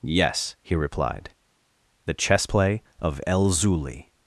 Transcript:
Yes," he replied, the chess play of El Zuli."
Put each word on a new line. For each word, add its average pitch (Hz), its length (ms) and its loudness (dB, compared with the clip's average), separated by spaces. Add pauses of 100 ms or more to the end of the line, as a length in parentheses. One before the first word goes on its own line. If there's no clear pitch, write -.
Yes," 82 600 0
he - 100 -2
replied, 73 560 -2 (760)
the 82 80 -4
chess - 340 0
play 101 380 0 (180)
of 73 280 -2
El 98 240 2
Zuli." 80 560 0 (200)